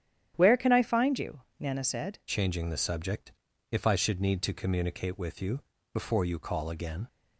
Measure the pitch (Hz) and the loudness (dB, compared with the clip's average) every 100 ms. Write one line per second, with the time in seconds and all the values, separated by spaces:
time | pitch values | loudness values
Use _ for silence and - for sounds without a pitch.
0 | _ _ _ - 185 247 254 247 233 233 | _ _ _ 6 6 8 6 4 4 2
1 | 262 269 123 131 _ _ 143 135 131 120 | 2 0 -6 -10 _ _ -4 -4 -4 -4
2 | 135 - - - 95 87 82 85 - 85 | -6 -10 -6 0 0 0 -2 -2 -4 -4
3 | 87 101 - _ _ _ _ 110 113 98 | -4 -6 -8 _ _ _ _ 0 2 2
4 | - 92 98 95 - 87 95 90 87 - | 0 0 0 0 -2 -2 -2 0 -2 -2
5 | 92 87 87 - 95 135 _ _ _ 113 | -6 -4 -8 -4 -4 -4 _ _ _ -8
6 | - 110 90 85 - 87 85 82 85 80 | 0 0 0 -2 -4 -4 -4 -6 -6 -6
7 | 123 _ _ | -8 _ _